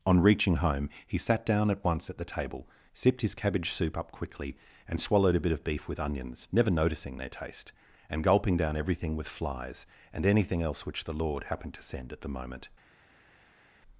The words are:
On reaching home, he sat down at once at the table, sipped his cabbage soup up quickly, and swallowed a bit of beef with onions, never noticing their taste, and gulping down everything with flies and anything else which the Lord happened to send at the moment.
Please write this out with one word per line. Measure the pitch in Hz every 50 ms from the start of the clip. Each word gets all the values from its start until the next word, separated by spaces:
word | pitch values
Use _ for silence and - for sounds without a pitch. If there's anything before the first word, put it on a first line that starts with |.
| _
On | 95 90 90
reaching | 82 104 107 104 - 98 85
home, | 69 85 80 71 69 71 71 - - -
he | _ - 87
sat | - - 113 110 -
down | - 104 104 107 104
at | 101 98 -
once | 90 82 82 - -
at | -
the | - -
table, | - - - 73 64 - 64 - - _ _ _ _
sipped | _ - - 127 127 -
his | - 101 -
cabbage | - - 101 90 92 85 -
soup | - - 90 80 78
up | 85 82 -
quickly, | - - 85 - - - 73 69 - - - - - - _
and | - 85 82
swallowed | - - 107 101 98 92 87
a | 85
bit | 78 87
of | 82 71 -
beef | 80 80 78 -
with | - 80 -
onions, | 76 73 73 67 64 64 62 - - -
never | - 110 117 107
noticing | 87 78 80 82 80 - - 76 65 65
their | 65 64
taste, | - - - - - - - - - _ _ _ - _ _ -
and | - 78 80
gulping | 95 95 101 - 104 90
down | 82 82 76 76 76
everything | 73 90 85 - - 80 78
with | 78 76 -
flies | - - 82 73 67 64 64 65 64 - - _ - - - _
and | - - 78
anything | 98 104 107 95 - 92 85
else | 82 78 73 - -
which | - - - -
the | -
Lord | 76 78 80 78 73 71 -
happened | - 80 - - 69 -
to | -
send | - - - 69 64 62
at | - -
the | - 71
moment. | 67 65 64 64 62 64 - - - _ _ _ _ _ _ _ _ _ _ _ _ _ _ _ _ _ _ _ _ _ _ - -